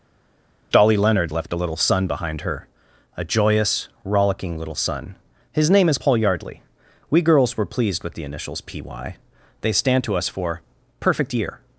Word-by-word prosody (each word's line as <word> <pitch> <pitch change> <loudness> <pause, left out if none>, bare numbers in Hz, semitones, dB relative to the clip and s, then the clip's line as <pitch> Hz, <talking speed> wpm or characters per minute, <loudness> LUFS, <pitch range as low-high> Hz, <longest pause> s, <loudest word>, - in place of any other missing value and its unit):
Dolly 105 +1 +7
Leonard 100 -5 +2
left 80 +3 -5
a - - -1
little 85 -2 -3
son 95 +2 +2
behind 80 -4 -4
her - - -5 0.5
a 90 - -5
joyous, 105 +2 +2 0.2
rollicking 100 -3 0
little 80 -1 -7
son. - - -3 0.4
His 155 +1 +2
name 190 -3 +6
is 140 - +2
Paul 135 -2 +2
Yardley. 100 -6 -1 0.5
We 165 +4 +5
girls 150 -9 +4
were 105 - 0
pleased 105 -8 -2
with 85 - -7
the 80 - -9
initials 75 0 -7
P - - -10
Y. 60 +2 -10 0.5
They 110 - +1
stand 130 +4 +3
to 105 - -2
us 90 - 0
for 85 -3 -5 0.4
"Perfect - - 0
Year." - - -3
100 Hz, 175 wpm, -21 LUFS, 85-110 Hz, 0.5 s, Dolly